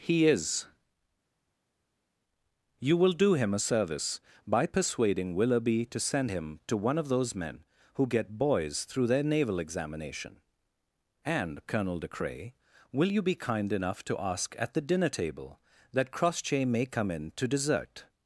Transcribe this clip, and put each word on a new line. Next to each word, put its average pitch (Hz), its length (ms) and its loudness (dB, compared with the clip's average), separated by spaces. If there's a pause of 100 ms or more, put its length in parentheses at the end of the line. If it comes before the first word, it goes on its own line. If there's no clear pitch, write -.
"He 165 240 4
is. 117 400 4 (2250)
You 151 180 2
will 185 160 6
do 196 200 4
him 113 200 2
a 101 60 0
service 90 600 0 (260)
by 113 200 2
persuading 95 720 0
Willoughby 117 500 2
to - 160 -6
send 135 280 0
him 78 380 -6
to 117 100 0
one 117 220 0
of 151 100 -4
those 127 240 0
men 78 320 -8 (300)
who 135 140 2
get 110 280 0
boys 104 480 0
through 127 220 0
their 131 160 2
naval 143 380 0
examination. 78 800 -8 (840)
And, 113 440 -4
Colonel 95 320 -2
De 82 80 -6
Craye, 78 460 -8 (360)
will 175 220 2
you 208 100 2
be 180 140 0
kind 107 360 0
enough 95 340 -2
to 117 120 -4
ask 95 400 -4
at 113 160 -4
the 160 60 0
dinner 175 280 0
table 71 520 -6 (320)
that 131 180 0
Crossjay 156 540 0
may 120 220 2
come 107 260 -2
in 78 240 -6
to 131 100 -2
dessert?" 139 600 -2 (200)